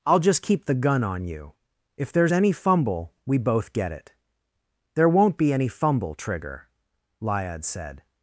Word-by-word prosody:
I'll 180 - +5
just 195 +3 +3
keep 205 -2 0
the 145 - +1
gun 135 0 +1
on 90 -3 -5
you. 75 -3 -12 0.4
If 140 -2 -6
there's 170 0 +3
any 190 +3 +4
fumble, 115 - 0
we 135 0 +2
both 115 -4 -1
get 105 -7 -3
it." 80 - -15 0.8
"There 165 +1 +5
won't 195 0 +5
be 150 -3 +2
any 135 -1 0
fumble, 125 - -1
Trigger," - - -8 0.5
Lyad 95 -7 -4
said. - - -8
135 Hz, 170 wpm, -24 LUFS, -, 0.8 s, I'll